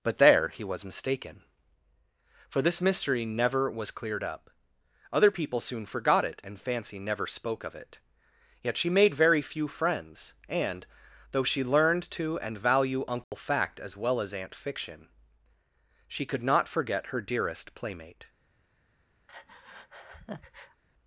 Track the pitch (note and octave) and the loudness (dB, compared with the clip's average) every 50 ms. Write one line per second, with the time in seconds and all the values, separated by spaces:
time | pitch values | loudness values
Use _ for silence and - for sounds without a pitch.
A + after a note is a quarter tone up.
0 | _ A#2 G#2+ - C#3 D3 B2 E2+ D#2 E2 - - G#2+ F#2+ F#2 F2+ - F#2+ - - | _ -2 4 8 8 10 10 8 4 0 -4 -6 -6 -6 -6 -6 -6 -8 -10 -6
1 | - C3 C3+ B2+ - E2 E2+ F#2+ _ _ _ _ _ _ _ _ _ _ _ _ | -2 -4 -4 -4 -6 -16 -16 -18 _ _ _ _ _ _ _ _ _ _ _ _
2 | _ _ _ _ _ _ _ - - _ - C#3 C3+ E3+ F3 - F3 F#3+ F#3 - | _ _ _ _ _ _ _ -20 -20 _ -2 2 2 2 2 4 2 2 2 2
3 | - D3 C3 A#2+ A#2 A2+ A2 A2+ A#2+ B2 B2+ C3+ C3+ B2 G2 A2+ G#2+ - - - | 0 0 0 0 0 -2 0 2 2 2 4 2 0 0 -2 -4 -6 -6 -8 -8
4 | A#2+ A2 G#2+ G2+ G2 F2 D#2 - _ - _ _ _ _ _ _ _ _ _ _ | -6 -6 -4 -4 -4 -6 -6 -8 _ -20 _ _ _ _ _ _ _ _ _ _
5 | _ - - D3 G3 G#3 - - D#3 - - A#2+ - - B2+ A#2 G#2+ - - A#2+ | _ -2 2 6 6 6 6 2 -4 -2 -2 -4 -2 -4 -6 -6 -8 -6 -8 0
6 | A2+ D3 E3 F#3+ C3 E2+ - - - G2+ G#2 G2+ - B2+ B2 A#2+ G#2+ - G#2 G2 | 4 4 4 4 4 0 -6 -8 -14 -14 -14 -8 -4 -4 -4 -4 -4 -8 -12 -8
7 | G2 G#2 G#2+ G2 F#2+ - - - - A#2 A2+ - - E2 E2 D#2 - _ - - | -4 -4 -2 -2 -2 -4 -4 -6 -4 -6 -6 -4 -6 -10 -10 -12 -16 _ -20 -20
8 | _ _ _ _ _ _ _ _ _ _ _ _ - B2 A2 - - E3+ F3 G3 | _ _ _ _ _ _ _ _ _ _ _ _ -4 -4 -2 0 0 2 6 6
9 | G#3 G#3 D3 C3 D#3+ E3 E3 D3+ C#3 - - D#3 D3+ C#3 - - D#3+ F3 E3 G2+ | 6 6 6 6 6 6 6 4 2 -2 -4 -4 -4 -4 -2 -2 -2 0 0 -2
10 | D#2+ D#2+ D2+ - - - - _ - - D#3+ F3 C#3 G2+ F2+ F2+ F#2 _ - - | -6 -10 -16 -16 -16 -16 -18 _ -12 -6 -2 -2 -2 -2 -4 -6 -10 _ -20 -20
11 | - - - - - - - C3+ B2+ - - C#3+ C3 B2 C3+ D3+ D#3 D#3+ E3+ F3+ | -20 -20 -20 -20 -16 -2 -2 0 0 2 0 0 0 4 4 4 6 4 2 0
12 | E3+ - - - E3 D#3 D#3+ - - A2 A2+ G2+ G2+ A#2+ B2+ C3+ C3+ C3 C3 C3 | -2 -6 -6 -4 -2 -2 -2 -4 -4 -6 -6 0 2 4 4 4 4 2 0 -2
13 | C3 - B2 A#2+ - _ - - - - C#3+ B2+ F#2+ - - - D2 G2+ - G2+ | -2 -2 -4 -6 -6 _ -12 -12 -2 -2 0 0 0 -2 -2 -12 -12 -12 -8 -2
14 | G#2+ A#2+ C3 A#2+ G#2 F#2 G2+ F#2+ F#2 F2+ - - - C#3+ C#3+ - - - D#2+ D#2 | 0 0 2 0 0 -4 -4 -8 -8 -8 -12 -8 -8 -8 -6 -6 -10 -10 -12 -16
15 | D#2 _ _ _ _ _ _ _ _ _ _ _ _ _ _ _ _ _ _ _ | -18 _ _ _ _ _ _ _ _ _ _ _ _ _ _ _ _ _ _ _
16 | _ _ - - C#3+ - - A#2+ A#2 C3 C#3 E3 - - - E3 C#3 A2 G2+ F#2+ | _ _ -6 -6 -4 -4 -4 -2 2 2 2 2 2 2 -2 -2 0 0 -2 -2
17 | - - - B2 G#2 - A#2+ A#2+ G2+ E2+ E2 - - - _ - - A2 F#2+ E2 | -2 -4 -6 -6 -4 -2 -2 0 0 -2 -4 -6 -12 -14 _ -8 -8 -8 -8 -8
18 | D#2+ E2 - _ - _ _ _ _ _ _ _ _ _ _ _ _ _ _ _ | -12 -16 -18 _ -20 _ _ _ _ _ _ _ _ _ _ _ _ _ _ _
19 | _ _ _ _ _ _ - - - _ - - - - - - - _ - - | _ _ _ _ _ _ -20 -20 -20 _ -20 -20 -20 -20 -20 -20 -20 _ -20 -20
20 | - - - - - - D3+ D#3 - - _ - - - _ _ _ _ _ _ | -20 -20 -20 -18 -12 -12 -12 -12 -12 -20 _ -20 -20 -20 _ _ _ _ _ _
21 | _ | _